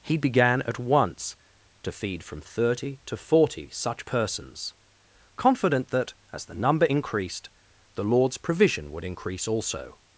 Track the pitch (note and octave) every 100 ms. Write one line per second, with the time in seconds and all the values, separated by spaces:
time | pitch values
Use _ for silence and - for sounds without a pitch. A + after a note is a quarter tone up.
0 | - D#3 C#3+ B2 B2 B2+ - B2 B2 C#3+
1 | G2 - - - _ _ _ _ - -
2 | G2+ F2 - D2+ - - A#2 B2 C#3 C3+
3 | - - - D#3+ D3 - D2 - A#2 A#2+
4 | - B2 G#2+ - C2 B1 - _ _ _
5 | _ _ _ - B3+ C4 F#3 C#3 C3+ B2+
6 | A#2+ - _ - - - A#2+ D#3 D#3 C#3+
7 | C#3+ G#2+ F#2 - - _ _ _ _ -
8 | G#2 A#2+ C3 - - E3+ G3+ - D2 D#2
9 | F2+ F2+ F2+ F#2 - A2+ - C#2 B1 -
10 | _